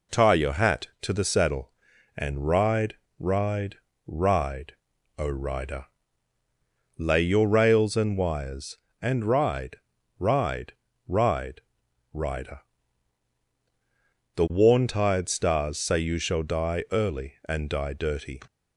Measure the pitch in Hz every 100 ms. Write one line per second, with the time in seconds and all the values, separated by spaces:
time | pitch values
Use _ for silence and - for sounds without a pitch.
0 | _ - 110 87 71 69 110 71 - _
1 | - 98 95 104 80 69 - _ _ _
2 | _ - 71 71 73 87 107 110 110 -
3 | _ _ 90 98 104 104 101 - _ _
4 | - 80 95 92 69 67 71 _ _ _
5 | _ - 73 69 67 67 67 67 67 _
6 | _ _ _ _ _ _ _ _ _ -
7 | 80 80 87 101 107 110 113 110 107 110
8 | 107 95 90 76 67 69 - - _ _
9 | 117 127 104 131 139 67 65 - _ _
10 | _ _ 95 139 95 64 64 _ _ _
11 | - 95 117 69 65 - _ _ _ _
12 | _ 76 73 65 - - _ _ _ _
13 | _ _ _ _ _ _ _ _ _ _
14 | _ _ _ - 82 90 110 123 127 104
15 | 104 92 90 - 90 80 73 76 - 85
16 | 82 82 - 85 80 82 82 87 - 104
17 | 104 67 67 _ - 80 73 73 71 69
18 | 80 73 - 65 - _ _